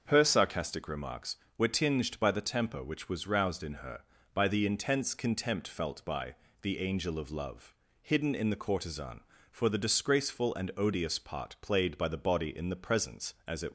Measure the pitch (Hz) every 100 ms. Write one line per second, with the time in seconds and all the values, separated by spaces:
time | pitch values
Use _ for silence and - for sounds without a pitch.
0 | - 147 151 120 95 90 82 82 78 73
1 | 69 60 - - _ - 113 - 151 135
2 | 113 - 104 98 - 120 113 73 65 78
3 | - 90 95 104 95 82 78 71 67 57
4 | _ _ _ - 101 104 101 101 - 139
5 | 123 - 120 110 123 98 - - 78 69
6 | - 71 64 - _ _ 101 92 92 95
7 | 85 78 71 76 71 55 - _ _ _
8 | - 151 147 131 110 104 - 95 90 76
9 | 65 57 _ - - - 113 104 107 -
10 | - 139 139 - 120 - 92 - 104 95
11 | 80 - - 73 60 - - 98 90 73
12 | 82 78 95 87 78 - 87 90 - 113
13 | - 55 - - - 82 85